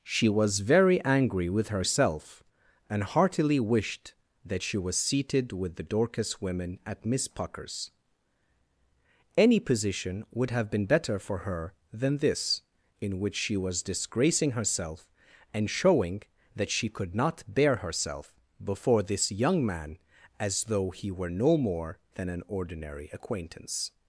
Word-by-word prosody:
She 115 Hz, -, +2 dB
was 105 Hz, -1 st, +3 dB
very 180 Hz, -, +6 dB
angry 125 Hz, -10 st, +2 dB
with 110 Hz, +3 st, 0 dB
herself, 90 Hz, -6 st, +1 dB, 0.5 s
and 105 Hz, -1 st, -1 dB
heartily 155 Hz, -, +3 dB
wished 115 Hz, -3 st, -1 dB, 0.3 s
that 95 Hz, 0 st, -5 dB
she 105 Hz, -, -2 dB
was 90 Hz, -1 st, -1 dB
seated 135 Hz, -2 st, +1 dB
with 90 Hz, -2 st, -6 dB
the -, -, -7 dB
Dorcas 115 Hz, 0 st, -2 dB
women 90 Hz, -1 st, -5 dB
at 110 Hz, 0 st, -9 dB
Miss 130 Hz, +2 st, +1 dB
Pucker's. -, -, -8 dB, 1.5 s
Any 225 Hz, -1 st, +8 dB
position 105 Hz, -, -2 dB
would 125 Hz, +1 st, -1 dB
have 120 Hz, -3 st, -2 dB
been 105 Hz, -2 st, 0 dB
better 130 Hz, -, +2 dB
for 100 Hz, 0 st, -6 dB
her 85 Hz, -1 st, -7 dB, 0.2 s
than 135 Hz, +6 st, 0 dB
this, 145 Hz, -, +1 dB, 0.4 s
in 100 Hz, -2 st, -4 dB
which 100 Hz, 0 st, -3 dB
she 105 Hz, -, 0 dB
was 95 Hz, -1 st, -1 dB
disgracing 145 Hz, -, +2 dB
herself 95 Hz, -9 st, -2 dB, 0.4 s
and 105 Hz, -1 st, -1 dB
showing 105 Hz, -, +3 dB, 0.3 s
that -, -, -2 dB
she 115 Hz, -, +1 dB
could 100 Hz, -4 st, -8 dB
not 160 Hz, +9 st, -1 dB
bear 140 Hz, -1 st, +4 dB
herself 95 Hz, -, -5 dB, 0.3 s
before 100 Hz, +3 st, +2 dB
this 100 Hz, 0 st, +1 dB
young 130 Hz, -, +2 dB
man 80 Hz, -7 st, -5 dB, 0.4 s
as 100 Hz, 0 st, 0 dB
though 100 Hz, -4 st, -1 dB
he 95 Hz, +3 st, -8 dB
were 90 Hz, -2 st, -6 dB
no 130 Hz, -, +4 dB
more 85 Hz, -, -3 dB, 0.2 s
than 95 Hz, -1 st, -6 dB
an 90 Hz, -1 st, -6 dB
ordinary 80 Hz, -7 st, -8 dB
acquaintance. -, -, -6 dB
105 Hz, 145 wpm, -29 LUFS, 95-125 Hz, 1.5 s, Any